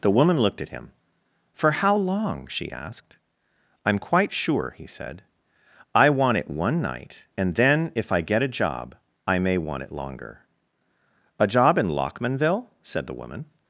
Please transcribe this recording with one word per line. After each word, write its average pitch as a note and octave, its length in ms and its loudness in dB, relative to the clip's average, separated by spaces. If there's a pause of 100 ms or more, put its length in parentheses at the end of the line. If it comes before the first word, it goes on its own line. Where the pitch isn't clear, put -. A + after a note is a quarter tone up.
The G#2 100 4
woman D3+ 280 4
looked G#2 220 0
at D#2 80 -8
him. B1+ 240 -16 (600)
"For D#3 180 0
how G3+ 240 0
long?" F#3 520 -2
she - 260 -8
asked. C#2+ 440 -14 (680)
"I'm G#2 140 2
quite F3+ 340 0
sure," F#2 440 -2
he G2 100 -14
said. C2+ 360 -12 (720)
"I B2 160 8
want C3 280 2
it - 100 -4
one F#2 320 0
night, B1+ 460 -8 (100)
and F#2 180 0
then C#3+ 400 4
if A2 160 -4
I F#2 100 2
get G#2 220 0
a C#3 60 -2
job, C2+ 460 -4 (320)
I F#2 120 2
may F#2 200 2
want D2+ 240 -6
it - 100 -12
longer." C2 540 -10 (920)
"A G#2+ 80 4
job B2 300 4
in B2+ 120 0
Lockmanville?" C3 760 -2 (160)
said - 240 -6
the - 80 -10
woman. B1 320 -12 (220)